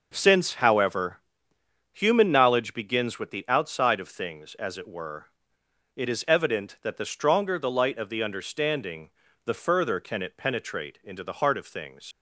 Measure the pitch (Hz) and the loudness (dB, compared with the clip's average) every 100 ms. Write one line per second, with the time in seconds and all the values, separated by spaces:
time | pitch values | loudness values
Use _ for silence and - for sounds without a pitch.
0 | _ - 202 190 - - 120 107 98 98 | _ 4 6 6 2 2 4 6 4 0
1 | 90 - _ _ _ _ _ _ _ - | -4 -6 _ _ _ _ _ _ _ -2
2 | 208 233 208 143 127 120 110 - 101 123 | 2 4 6 8 6 6 0 -10 -2 -2
3 | 120 - 104 101 104 131 160 - 127 104 | -2 -6 -8 -8 0 0 0 0 2 2
4 | 90 - 90 78 78 - 101 90 90 85 | -4 -8 -10 -10 -18 -10 -8 -8 -12 -10
5 | 80 76 - _ _ _ _ _ _ - | -10 -12 -16 _ _ _ _ _ _ -8
6 | 123 117 - 165 156 110 101 - 113 - | -6 -4 0 2 2 -2 -4 -8 -8 -6
7 | 104 - 147 180 196 180 131 123 127 117 | -10 -2 2 2 0 -4 -2 0 0 -2
8 | 101 110 110 98 - - 151 151 98 80 | -8 -4 -4 -6 -10 -4 -2 -2 -6 -12
9 | 78 _ _ _ - 113 - 180 143 92 | -16 _ _ _ -8 -4 0 0 0 -4
10 | - 107 92 _ 139 117 - 95 73 _ | -4 -6 -8 _ -6 -6 -6 -10 -10 _
11 | - 92 90 - 143 117 - 92 73 65 | -16 -12 -12 -2 -2 -2 -6 -14 -14 -18
12 | - - | -20 -20